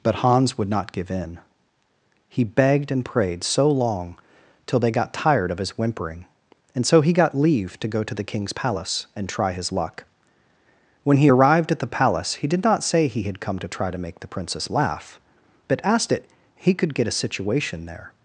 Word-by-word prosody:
But 110 -2 +2
Hans 125 +1 +3
would 105 -2 -2
not 100 0 -2
give 90 -3 -7
in 85 -2 -7 0.9
he 125 - -1
begged 140 +5 +2
and 130 -2 -1
prayed 95 -8 -2
so 140 +2 +3
long, 110 -11 -1 0.5
till 125 - +1
they 120 -1 +2
got - - -1
tired 90 0 +2
of 90 - -5
his 95 0 -5
whimpering, 90 -7 -5 0.5
and 125 - -2
so 165 +5 +7
he 160 +4 +3
got 165 -5 +3
leave 140 - +1
to 115 - -3
go 110 0 -2
to - - -7
the 105 - -5
king's 100 -1 -5
palace - - -3
and 100 -2 -7
try 95 +1 -1
his 90 -1 -5
luck. - - -5 1.0
When 140 -1 +5
he 145 0 +7
arrived 155 +6 +6
at - - 0
the - - -4
palace - - +1
he 145 - -4
did 180 +7 -1
not 210 -5 +4
say 165 -3 +3
he 115 -3 -4
had 100 -1 -7
come 95 -3 -5
to - - -8
try 95 - -4
to 90 - -8
make 85 -2 -10
the - - -14
princess - - -6
laugh, - - -3 0.5
but - - +1
asked 230 +3 +2
it - - -1 0.3
he 185 - +2
could 180 -7 -2
get 125 -4 +1
a 105 - -3
situation 100 - -2
there. 85 +1 -15
115 Hz, 205 wpm, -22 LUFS, 95-145 Hz, 1.0 s, so